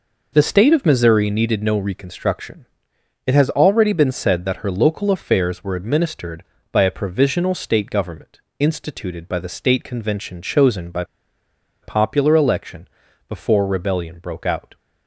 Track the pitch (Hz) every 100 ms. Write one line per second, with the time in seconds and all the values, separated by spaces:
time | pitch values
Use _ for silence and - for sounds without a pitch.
0 | _ _ _ 151 - - 254 311 165 131
1 | 117 110 104 104 113 107 107 107 98 95
2 | 92 - 104 90 - - _ _ _ _
3 | _ _ - 139 131 139 175 220 214 170
4 | 135 - - 90 92 92 101 92 143 -
5 | 202 190 - 101 90 90 98 92 101 151
6 | 170 - 85 82 - _ _ 107 95 -
7 | 98 95 135 175 180 180 - 110 104 104
8 | 90 78 - _ _ _ 147 156 - -
9 | 95 85 85 90 87 - 131 127 - 123
10 | 107 104 - 87 - - 139 98 85 87
11 | 87 _ _ _ _ _ _ _ - 110
12 | 107 143 143 160 139 90 - 80 87 _
13 | _ _ _ 104 - 104 98 95 95 92
14 | 82 82 90 80 92 82 _ - _ _